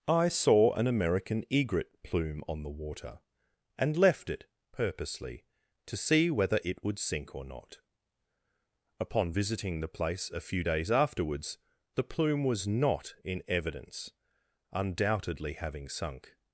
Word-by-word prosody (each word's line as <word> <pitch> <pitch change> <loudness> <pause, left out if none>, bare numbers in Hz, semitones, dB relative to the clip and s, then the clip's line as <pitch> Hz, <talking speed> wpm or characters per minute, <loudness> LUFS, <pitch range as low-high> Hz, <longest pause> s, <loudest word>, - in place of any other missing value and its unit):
"I 165 +2 +5
saw 165 -11 +7
an 110 +3 +1
American 110 -1 +1
egret 135 -8 0
plume 80 -3 -2
on 75 -2 -5
the 75 - -8
water, 75 0 -10 0.6
and 150 +4 +1
left 185 -1 +5
it, - - -6 0.3
purposely, - - -5 0.4
to - - -7
see 155 +2 +5
whether 105 - +3
it 90 +1 -4
would 105 0 -2
sink 75 -8 -3
or 70 - -8
not. 65 0 -15 1.2
Upon 85 - 0
visiting 100 -3 -2
the 80 - -3
place 85 +2 -3
a - - -6
few 90 -2 -3
days 80 +3 0
afterwards, 90 - +1 0.4
the - - +1
plume 150 -3 +1
was 115 -7 +1
not 125 +7 +1
in 90 -1 -5
evidence, 85 -4 -3 0.6
undoubtedly 100 +2 -1
having 70 -3 -8
sunk. 65 - -7
95 Hz, 140 wpm, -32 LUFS, 80-125 Hz, 1.2 s, saw